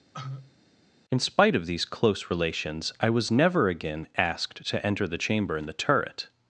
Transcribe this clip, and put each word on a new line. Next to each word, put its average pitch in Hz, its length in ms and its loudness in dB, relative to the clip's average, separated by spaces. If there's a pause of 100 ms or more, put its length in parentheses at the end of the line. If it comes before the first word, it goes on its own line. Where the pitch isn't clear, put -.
(1080)
In 127 100 2
spite 202 360 4
of 85 100 0
these 85 200 -2
close - 460 0
relations 82 680 -2
I 113 100 2
was 117 200 0
never 147 380 4
again 78 400 -4 (100)
asked - 480 -2
to - 180 -2
enter 101 220 0
the 85 160 -4
chamber 101 340 0
in 76 100 -4
the 78 80 -10
turret. - 560 -2 (200)